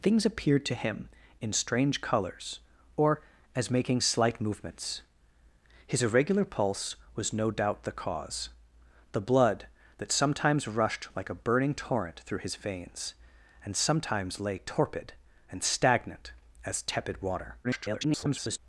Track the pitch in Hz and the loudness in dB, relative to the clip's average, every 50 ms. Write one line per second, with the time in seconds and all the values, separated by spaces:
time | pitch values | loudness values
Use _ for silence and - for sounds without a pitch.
0 | - 196 220 220 202 220 - - - 151 143 139 - - 123 - - 113 101 - | 4 4 4 4 4 2 0 2 4 4 4 4 4 0 -4 -2 -2 -4 -4 -4
1 | - - - - - - - _ - 110 101 - - - 120 120 135 143 127 - | -10 -14 -16 -20 -20 -20 -12 _ -6 -2 -2 -2 0 2 2 2 4 2 2 0
2 | - - - 110 92 85 - - - - - - - _ - _ _ - - - | 0 0 2 2 0 -2 -6 -10 -12 -12 -12 -12 -16 _ -20 _ _ -8 0 2
3 | 151 151 151 - - - - _ _ _ _ 127 113 - 120 127 123 - 127 123 | 4 4 2 0 -4 -20 -20 _ _ _ _ -4 0 2 2 2 2 2 0 2
4 | - - - - 113 117 117 - 107 104 101 - - 85 - - - - - - | 2 2 4 4 4 4 2 0 -4 -4 -4 -4 -8 -12 -12 -10 -8 -8 -8 -10
5 | - _ _ _ _ _ _ _ - - _ _ _ _ - - - - - 117 | -12 _ _ _ _ _ _ _ -20 -20 _ _ _ _ -20 -20 -6 -2 0 2
6 | 123 110 107 123 147 151 196 208 196 - - - 104 98 98 - - - - - | 2 6 6 6 6 6 2 2 0 0 0 0 2 2 0 -2 -6 -8 -10 -12
7 | - - - - 104 - - 107 110 113 107 - 104 104 - - - 110 - - | -18 -12 -8 -4 -4 -2 -2 0 0 0 0 0 0 0 0 -2 -6 -8 -8 -6
8 | - - 87 78 76 - - - - - - - - _ _ - - - _ - | -6 -4 -4 -4 -6 -8 -8 -8 -8 -10 -12 -20 -20 _ _ -20 -20 -20 _ -20
9 | - _ - 117 98 110 127 135 127 110 95 - - - - _ - - - - | -20 _ -4 -4 0 4 6 6 6 6 4 0 -8 -20 -20 _ -20 -20 -12 -12
10 | 104 - - - 139 147 147 - - 147 147 147 - 113 107 117 110 104 - - | -4 -2 2 2 2 2 2 2 2 4 4 2 0 -2 0 2 2 2 0 -6
11 | - - - - 98 - - 90 - 117 113 127 135 143 143 - - - 135 113 | -10 -10 -10 -10 -8 -8 -10 -4 0 2 2 2 2 0 -2 -4 -4 -2 -2 -2
12 | 92 82 - - - - 104 90 - 95 - - - 104 95 90 87 - - - | -2 -4 -10 -14 -8 -6 -6 -6 -4 -6 -8 -6 -8 -8 -8 -8 -10 -14 -12 -10
13 | - - - _ - - - - - - _ - - 104 98 - - - 151 160 | -10 -10 -12 _ -20 -20 -20 -20 -20 -20 _ -14 -10 -6 -2 0 2 2 2 2
14 | - - 110 104 95 92 - - 101 104 98 90 - - - - - - - 82 | 2 0 -2 -2 -2 -4 -6 -4 -4 -4 -4 -4 -8 -4 2 2 0 2 0 -10
15 | - - - - - - - - - - - 92 - - - - - 127 123 117 | -10 -10 -20 -20 -20 -20 -20 -20 -18 -12 -10 -4 -2 -2 0 4 4 4 4 4
16 | - 90 85 - - - - - - - - - - 98 92 - - - - 117 | 0 -6 -14 -12 -14 -16 -18 -18 -20 -20 -20 -10 -8 -6 -6 -4 -6 -4 -4 -4
17 | - - 92 - 95 92 92 85 - - - - - 120 127 - - 104 107 - | -4 -4 -6 -4 -4 -4 -4 -4 -6 -10 -16 -8 -6 -6 -6 -4 -4 -6 -6 -2
18 | - 147 151 - - 156 131 - - 117 101 - - | 0 0 0 0 0 -2 -2 -2 -4 -6 -6 -6 -8